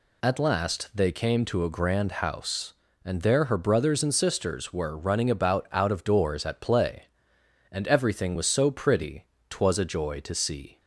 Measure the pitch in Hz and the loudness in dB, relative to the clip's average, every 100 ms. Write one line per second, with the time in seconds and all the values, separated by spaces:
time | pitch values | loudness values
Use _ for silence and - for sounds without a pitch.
0 | _ _ 120 131 151 92 87 - - 104 | _ _ 0 2 0 2 -2 -4 -6 0
1 | 92 - 117 117 117 92 85 78 87 98 | 0 2 0 2 0 0 -2 0 0 2
2 | 101 - 82 - - - - _ _ _ | 0 -2 -4 -4 -8 -8 -8 _ _ _
3 | 92 92 104 135 143 101 92 110 147 147 | -8 -2 2 2 2 0 2 2 2 0
4 | 147 135 180 - 87 71 - 87 82 78 | 0 0 0 -2 -6 -6 -8 -6 -6 -4
5 | 92 104 123 104 90 95 - 95 101 98 | 0 2 2 2 2 2 0 0 0 0
6 | - 104 78 73 78 - - 120 78 - | 2 2 2 -2 -6 -6 0 2 2 -4
7 | - _ _ _ _ _ _ 95 104 143 | -20 _ _ _ _ _ _ -8 0 2
8 | 123 - 92 85 - - 143 131 - 113 | 2 0 -2 -2 0 2 0 2 2 2
9 | 76 73 _ _ _ - 98 92 87 85 | 0 -12 _ _ _ 2 2 2 -2 -2
10 | 76 73 - 85 - 73 67 _ | -4 -6 -8 -6 -4 -6 -12 _